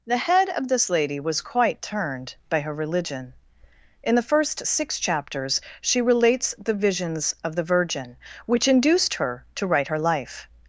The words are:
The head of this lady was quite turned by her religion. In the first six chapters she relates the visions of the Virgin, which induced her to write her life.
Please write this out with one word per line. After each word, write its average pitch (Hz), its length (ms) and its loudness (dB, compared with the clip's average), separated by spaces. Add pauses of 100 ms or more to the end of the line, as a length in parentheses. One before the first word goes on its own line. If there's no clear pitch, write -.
The 233 100 2
head 370 320 4
of 269 180 -4
this 247 220 0
lady 147 300 0
was 156 220 -2
quite 233 380 0
turned 139 540 -6 (160)
by 156 120 2
her 151 120 -6
religion. 151 640 -4 (640)
In 233 140 2
the 240 80 4
first 302 440 0
six - 320 -4
chapters 135 600 -2 (220)
she - 180 0
relates 240 580 2
the 214 160 -4
visions 180 720 -2
of 160 120 -4
the 170 80 0
Virgin, 160 520 -2 (300)
which 233 200 2
induced 269 500 4
her 123 280 -2 (120)
to 202 100 -4
write 151 240 2
her 156 100 -2
life. 156 480 -2 (220)